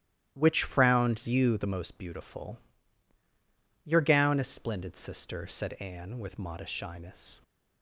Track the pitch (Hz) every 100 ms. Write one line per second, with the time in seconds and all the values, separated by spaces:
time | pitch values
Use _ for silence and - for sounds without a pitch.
0 | _ _ _ 135 156 - - - 127 127
1 | 120 113 120 127 127 107 101 95 87 -
2 | 87 - - - - - _ _ _ _
3 | _ _ _ _ _ _ _ _ 151 165
4 | 147 143 143 143 135 - 117 101 90 -
5 | - - - 85 87 - 98 - 98 87
6 | 90 123 101 - 90 82 82 - 92 85
7 | 87 - - - _ _ _ _